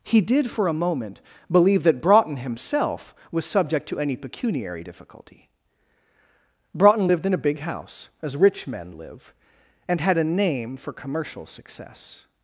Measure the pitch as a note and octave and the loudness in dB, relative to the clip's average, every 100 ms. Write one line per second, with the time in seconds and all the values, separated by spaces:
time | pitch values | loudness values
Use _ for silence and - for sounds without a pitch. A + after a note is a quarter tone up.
0 | - A3+ F3 C4+ B3 - F#3 D#3 F3 D3+ | 4 2 4 0 0 -2 0 0 0 -2
1 | A2 - _ - _ F3 F3+ G3 D#3 C3 | -6 -12 _ -20 _ 4 6 6 4 4
2 | D3+ G#3 D#3+ C#3 B2+ A2+ - D4 C#3+ F2 | 6 4 4 -6 -6 -8 -2 0 0 -2
3 | - - - E3 - G3+ D#3 D3+ - - | -10 -20 -6 -4 0 0 2 -2 -2 -4
4 | D3 C3 C3 - A#3+ D3+ F#2+ E2+ F2 - | -2 -4 -8 -4 -2 -2 -4 -8 -10 -14
5 | - - - - _ _ _ _ _ _ | -20 -20 -20 -20 _ _ _ _ _ _
6 | _ _ _ _ _ _ _ D3+ G3+ A3 | _ _ _ _ _ _ _ 4 6 6
7 | F#3 F3 F#3 F3+ D3 D3+ D#3+ G2 F#2+ - | 2 2 2 0 0 -2 -6 -8 -12 -18
8 | - _ D3+ C#3 G3 G3 - G#2+ F2 E2 | -20 _ -8 4 4 4 -8 -8 -10 -12
9 | D2+ E2 - _ _ _ _ _ - F3 | -14 -16 -20 _ _ _ _ _ -6 -2
10 | F#3 E3+ D#3 F3+ G3+ C3+ A#2 C3 - - | 0 2 0 0 0 -2 -6 -10 -12 -12
11 | C3+ D#3 D3+ G2+ D#2 - - - G2 - | -8 -6 -6 -12 -14 -16 -18 -16 -16 -18
12 | - - _ _ | -20 -20 _ _